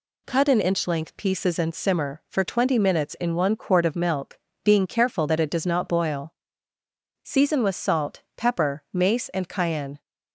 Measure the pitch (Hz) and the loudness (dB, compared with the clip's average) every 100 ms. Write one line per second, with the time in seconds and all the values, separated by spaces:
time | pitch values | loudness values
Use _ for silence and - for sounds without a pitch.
0 | _ _ - 262 285 240 185 190 - 165 | _ _ -4 0 4 4 2 0 -2 -2
1 | 160 - 196 185 185 170 165 - 202 175 | -4 -4 -2 0 -2 0 -4 -2 -2 0
2 | 139 143 _ - 185 - 247 247 196 170 | -2 -6 _ -4 -2 0 2 2 2 2
3 | 143 - 170 165 190 220 - 180 165 170 | -2 -4 -4 0 0 -2 2 2 2 0
4 | 175 147 - - _ _ - 208 190 - | -2 -2 -6 -18 _ _ 4 4 2 0
5 | 240 - 151 160 151 170 175 170 - 170 | 0 0 0 0 0 -2 -2 -2 0 0
6 | 165 143 143 _ _ _ _ _ _ _ | 0 -4 -8 _ _ _ _ _ _ _
7 | _ _ - 269 285 285 214 - - 165 | _ _ -2 0 2 2 0 -2 -2 0
8 | 147 - _ - 240 240 147 143 _ 175 | -2 -8 _ -4 -2 0 -2 -2 _ 0
9 | 180 240 - 190 185 - 170 160 139 147 | 0 0 -4 -6 -6 -4 -2 -2 -6 -12
10 | _ _ _ | _ _ _